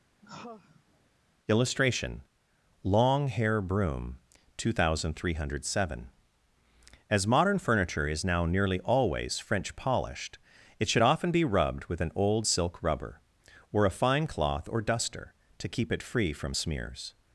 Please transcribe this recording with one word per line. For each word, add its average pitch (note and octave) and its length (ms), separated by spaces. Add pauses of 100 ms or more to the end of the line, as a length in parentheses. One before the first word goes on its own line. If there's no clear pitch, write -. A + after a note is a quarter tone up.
(1500)
Illustration: A2+ 720 (640)
LONG B2+ 420
HAIR A2 360
BROOM. D2+ 560 (380)
Two A2+ 140
thousand D#2+ 460
three F2 160
hundred D2 320
seven. C#2 440 (1000)
As G2+ 160
modern E3+ 320
furniture F#2 480
is D#2 180
now F2 200
nearly F#2 400
always G2+ 560
French - 340
polished, F2 640 (400)
it G#2+ 100
should A2+ 140
often D#3 300
be E3+ 120
rubbed D2+ 440
with E2+ 120
an E2 160
old G#2 320
silk - 380
rubber, B1+ 400 (500)
or - 140
a F#2 60
fine C#3 340
cloth D2 420
or A2 140
duster, - 540 (240)
to - 80
keep - 240
it E2+ 100
free F#2+ 320
from C#2 220
smears. B1+ 640 (180)